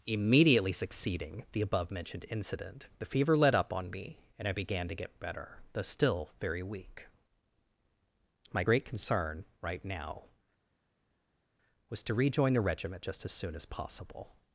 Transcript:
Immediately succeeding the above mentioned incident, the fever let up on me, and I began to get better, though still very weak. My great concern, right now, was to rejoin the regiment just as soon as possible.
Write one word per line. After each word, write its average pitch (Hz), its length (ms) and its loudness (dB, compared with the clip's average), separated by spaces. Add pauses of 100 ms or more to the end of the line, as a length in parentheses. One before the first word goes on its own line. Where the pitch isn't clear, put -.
Immediately 110 640 6
succeeding 87 800 -2
the 104 100 -2
above 92 300 0
mentioned 90 380 -8
incident, - 600 -6 (100)
the 107 60 -8
fever 143 300 4
let 143 180 6
up 92 180 2
on 92 180 -4
me, 98 300 -10 (180)
and 104 100 -2
I 98 40 0
began 92 360 -2
to 87 80 -6
get - 240 -10
better, 85 380 -10 (160)
though 107 80 -2
still 92 480 0 (100)
very 87 220 -4
weak. 95 460 -10 (1400)
My 92 120 0
great 113 240 2
concern, 87 600 0 (160)
right 87 220 -6
now, 85 420 -6 (1600)
was - 140 -8
to 117 100 -4
rejoin 131 400 4
the 120 80 4
regiment 90 400 -2
just - 240 -6
as - 60 -2
soon 82 240 -4
as 85 100 -6
possible. - 720 -10 (200)